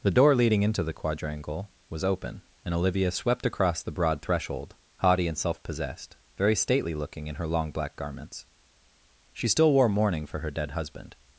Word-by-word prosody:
The 100 - +4
door 140 +9 +8
leading 115 -5 +4
into 110 +1 +1
the 80 -1 -4
quadrangle 75 +4 -5 0.2
was 80 +1 -7
open; 95 -1 -2 0.2
and 85 - -3
Olivia 90 +2 +1
swept 120 +6 -1
across 90 -4 +1
the - - -6
broad 80 -5 0
threshold, - - -3 0.2
haughty 90 -1 +3
and 80 -2 -3
self - - -2
possessed, - - -7 0.2
very 105 +3 +4
stately 125 -11 +2
looking 75 0 -7
in 75 -1 -7
her 85 - -4
long 80 -1 -1
black - - -6
garments. 70 -1 -9 0.9
She - - -4
still 150 +7 +6
wore 130 -4 +6
mourning 100 -7 +1
for 75 +1 -7
her 75 0 -4
dead 75 0 -4
husband. 75 0 -8
85 Hz, 185 wpm, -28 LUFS, 75-105 Hz, 0.9 s, door